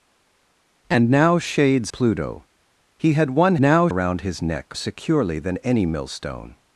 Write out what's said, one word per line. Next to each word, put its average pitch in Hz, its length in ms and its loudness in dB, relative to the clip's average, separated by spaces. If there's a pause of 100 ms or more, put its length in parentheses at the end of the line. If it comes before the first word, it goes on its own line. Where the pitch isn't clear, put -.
(880)
And 117 220 4
now 160 300 4
Shades 135 520 0
Pluto! 82 520 -2 (540)
He 160 160 2
had 151 160 2
one 170 300 2
now 160 300 4
around 90 340 -2
his 92 220 -6
neck 82 340 -6
securely 107 640 -4
than 90 200 -4
any 120 280 0
millstone. 65 680 -8 (200)